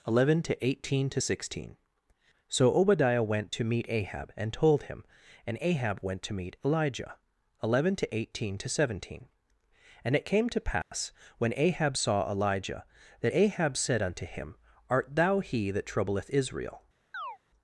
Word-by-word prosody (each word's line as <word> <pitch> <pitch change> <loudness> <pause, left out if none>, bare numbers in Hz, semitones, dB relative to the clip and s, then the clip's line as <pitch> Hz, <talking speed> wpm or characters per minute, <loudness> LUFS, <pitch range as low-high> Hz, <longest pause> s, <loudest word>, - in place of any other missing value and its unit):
Eleven 130 +8 +5
to 155 - -3
eighteen 135 +1 0
to 135 - -1
sixteen - - -3 0.7
So 125 -2 +5
Obadiah 140 - +5
went 105 -1 -2
to 125 - -1
meet 115 +1 -1
Ahab, 110 -5 -4
and 110 0 -4
told 150 +2 +5
him: - - -13 0.4
and 115 - -4
Ahab 130 - 0
went 95 0 -4
to 105 - -5
meet 90 -1 -8
Elijah. 145 -3 0 0.5
Eleven 135 - +3
to 110 - -3
eighteen 110 -2 -4
to - - -7
seventeen - - -2 0.8
And - - +1
it - - +2
came 220 +4 +3
to 220 - -1
pass, - - -4 0.3
when 115 0 +1
Ahab 150 -3 +2
saw 105 -5 +2
Elijah, 100 -1 -1 0.4
that 115 - +1
Ahab 175 -9 +3
said 125 -7 +2
unto 90 -3 -4
him, - - -11 0.3
Art 135 +2 +1
thou 190 +4 +4
he 120 - -2
that 100 - -3
troubleth 100 -2 -2
Israel? 135 -2 -2
125 Hz, 155 wpm, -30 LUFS, 105-155 Hz, 0.8 s, Eleven